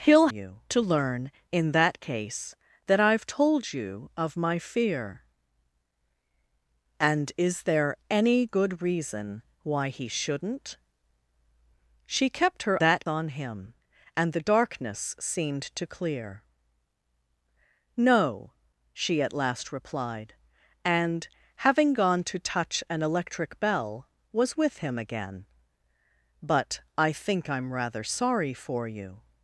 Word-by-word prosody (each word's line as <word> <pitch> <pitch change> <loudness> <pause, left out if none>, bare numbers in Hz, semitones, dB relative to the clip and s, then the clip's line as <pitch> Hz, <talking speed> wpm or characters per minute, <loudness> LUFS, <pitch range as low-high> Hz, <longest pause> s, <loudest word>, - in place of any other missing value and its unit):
"He'll 305 +1 +10
you 100 - -7
to 240 - +4
learn 140 - 0 0.2
in 165 -3 +2
that 165 +2 +5
case 110 0 -6 0.3
that 195 +1 +6
I've 215 +1 +5
told 290 - +2
you 105 -2 -8
of 160 -2 -3
my 170 0 +1
fear." 165 - -2 1.7
"And 150 -2 +3
is 180 0 0
there 150 -4 +2
any 235 +4 +4
good 195 -4 0
reason 115 -12 -4 0.2
why 145 -2 -1
he 130 -1 -8
shouldn't?" 160 - -4 1.3
She 265 -1 +2
kept 360 +6 +1
her 190 -6 +2
that 165 +1 +5
on 160 +1 -1
him 115 -8 -9 0.4
and 165 0 +2
the 170 +4 -3
darkness 205 - +1
seemed 145 -6 -2
to 175 - -4
clear. 125 - -6 1.5
"No!" 230 - +4 0.4
she 160 -4 +1
at 135 - -1
last 125 -5 -2
replied, 115 -5 -7 0.5
and, 170 -1 +1 0.3
having 285 +2 +5
gone 180 -7 +3
to 185 - -4
touch 170 -2 -1
an 165 -1 -2
electric 165 +1 -3
bell, 130 - -1 0.2
was 240 +2 +1
with 305 -3 +1
him 135 -8 -4
again. 105 -4 -7 1.0
"But - - 0 0.2
I 155 0 +4
think 175 0 -3
I'm 130 -2 -3
rather 120 -3 -4
sorry 235 - 0
for 120 -3 -5
you." 100 -1 -12
160 Hz, 120 wpm, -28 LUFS, 125-195 Hz, 1.7 s, He'll